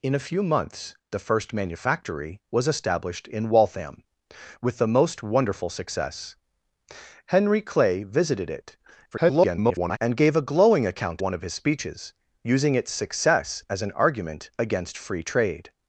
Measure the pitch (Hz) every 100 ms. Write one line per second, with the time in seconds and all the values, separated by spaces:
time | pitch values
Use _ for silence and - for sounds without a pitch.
0 | 135 139 - 175 190 147 78 - - _
1 | _ 98 - 113 - 107 95 85 123 160
2 | - 78 76 95 _ 117 131 147 - 87
3 | 90 87 - 107 110 113 107 95 76 -
4 | _ _ _ - - - 123 - 110 120
5 | 170 - 107 120 113 95 87 - 90 -
6 | 69 - - - _ _ _ _ _ -
7 | - - - 185 208 208 - 165 107 92
8 | 101 120 170 107 82 76 - _ _ -
9 | _ - 170 143 170 87 110 90 87 95
10 | 117 120 151 156 131 147 220 196 104 -
11 | 92 85 95 90 87 - 147 151 - 73
12 | - _ _ _ 117 135 147 127 - -
13 | - - 156 160 - - - 98 101 -
14 | 147 120 82 76 - - 113 98 90 -
15 | - 92 - 127 107 76 - _